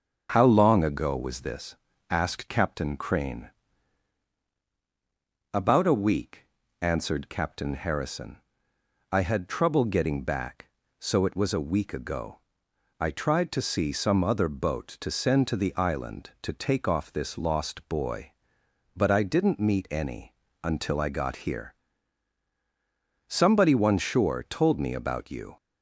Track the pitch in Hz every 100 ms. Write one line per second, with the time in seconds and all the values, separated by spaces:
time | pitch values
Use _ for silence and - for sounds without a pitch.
0 | _ _ - 117 127 107 107 107 80 71
1 | 76 67 65 62 - 62 - - _ _
2 | _ 85 87 - - - 95 - 76 71
3 | - 87 67 58 57 _ _ _ _ _
4 | _ _ _ _ _ _ _ _ _ _
5 | _ _ _ _ _ 101 95 135 185 120
6 | 104 78 - - _ _ _ _ 87 82
7 | - 76 71 - 76 - 71 67 87 76
8 | 65 - 57 69 _ _ _ _ _ _
9 | _ 95 85 107 90 - 170 147 117 92
10 | 78 71 65 69 64 - - _ _ _
11 | - 101 95 - 101 87 71 98 98 67
12 | 62 69 55 - _ _ _ _ _ _
13 | 82 - 151 160 175 - - - 78 71
14 | 107 101 90 104 82 71 85 62 - -
15 | - - 131 135 127 101 95 - 90 73
16 | 60 53 - _ - 76 - 135 - 78
17 | - 78 69 - 80 78 76 - _ 78
18 | 64 55 - _ _ _ _ _ _ -
19 | 98 101 101 165 202 156 107 98 - 78
20 | 71 58 - _ _ _ 82 78 - 73
21 | 73 71 65 - - 58 57 _ _ _
22 | _ _ _ _ _ _ _ _ _ _
23 | _ _ _ - 185 214 175 127 107 98
24 | - 131 90 64 - - 160 73 67 64
25 | 60 64 - 62 50 - _ _